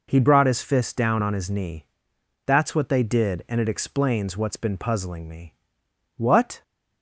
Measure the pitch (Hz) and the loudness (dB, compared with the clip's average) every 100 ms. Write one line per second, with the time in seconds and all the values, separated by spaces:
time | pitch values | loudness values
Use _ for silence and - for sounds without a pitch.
0 | _ 135 127 143 135 123 - 135 117 - | _ 2 6 6 4 0 0 0 0 -2
1 | 113 110 104 101 90 101 90 80 _ _ | 0 0 0 -2 -2 -4 -4 -8 _ _
2 | _ _ _ _ - 139 156 160 139 131 | _ _ _ _ 0 2 2 -2 0 0
3 | 113 120 107 87 - 117 110 101 - 135 | 2 2 0 -2 -4 -2 0 -2 -6 -2
4 | 139 113 98 92 107 - 110 95 - 110 | 0 0 -2 -4 -6 -4 -4 -4 -2 -2
5 | 90 85 80 80 85 _ _ _ _ _ | -4 -8 -10 -14 -16 _ _ _ _ _
6 | _ - 117 185 247 - _ _ _ _ | _ -4 2 2 2 -10 _ _ _ _